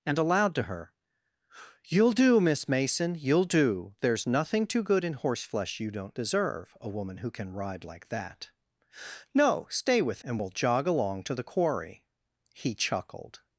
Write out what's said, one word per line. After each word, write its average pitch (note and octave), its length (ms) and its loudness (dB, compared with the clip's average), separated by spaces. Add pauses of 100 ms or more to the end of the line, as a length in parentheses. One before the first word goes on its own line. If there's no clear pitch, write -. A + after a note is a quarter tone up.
and D3 120 0
aloud F3 380 2
to B2 80 0
her: F2 300 -10 (920)
"You'll A3 260 4
do, B3 260 6
Miss D#3+ 300 2
Mason; C#3 460 0
you'll D3+ 280 2
do. A2+ 580 2
There's A#2+ 260 0
nothing D#3 400 0
too A#3 160 -2
good F#3+ 200 2
in E3+ 100 -4
horseflesh A#2 680 -4
you G#2+ 120 -4
don't G2+ 220 -8
deserve, C3+ 680 -4
a A#2 100 -8
woman G2 280 -8
who A2+ 140 -6
can F#2+ 220 -10
ride F#2+ 300 -8
like E2+ 260 -16
that. G2+ 420 -10 (840)
No; C4+ 360 4
stay B3 320 2
with A#2+ 220 -2
and A#2 160 -4
we'll G2+ 120 -4
jog B2+ 380 0
along G2 380 -2
to C3+ 100 -6
the A#2+ 80 -6
quarry." B2+ 600 -4 (480)
He A2+ 220 -4
chuckled. - 680 -6 (180)